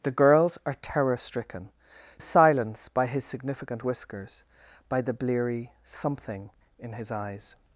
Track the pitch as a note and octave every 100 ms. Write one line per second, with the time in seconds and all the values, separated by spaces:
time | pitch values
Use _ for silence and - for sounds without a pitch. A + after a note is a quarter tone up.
0 | C#3+ B2+ C#3+ D3+ E3+ - - C3+ - D3+
1 | C3+ B2 - B2 - F#2 G2 _ _ -
2 | - - - F3 D#3+ C#3 A2 G#2+ - -
3 | B2+ C3+ - B2+ C3 C#3 - A#2 B2+ B2
4 | - G2+ G2 - _ _ - - _ C3
5 | B2 A#2 B2+ B2 A#2+ A#2+ A#2+ _ - -
6 | D3+ C#3 - G2 G2+ _ _ _ A#2 A2
7 | A2 G#2+ G#2 G2 - - _